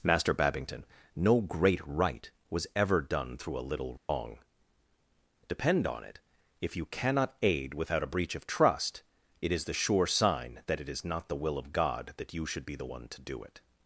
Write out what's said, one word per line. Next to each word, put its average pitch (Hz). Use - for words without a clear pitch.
"Master 85
Babington, 69
no 107
great 87
right 73
was 85
ever 98
done 67
through 67
a 64
little 65
wrong. 57
Depend 147
on 58
it, 50
if -
you 82
cannot 131
aid 71
without 78
a 76
breach 87
of 82
trust, -
it 82
is 82
the 82
sure 92
sign 71
that 76
it 71
is 69
not 85
the 76
will 71
of 69
God 67
that -
you 82
should -
be 71
the 67
one 62
to -
do 64
it." -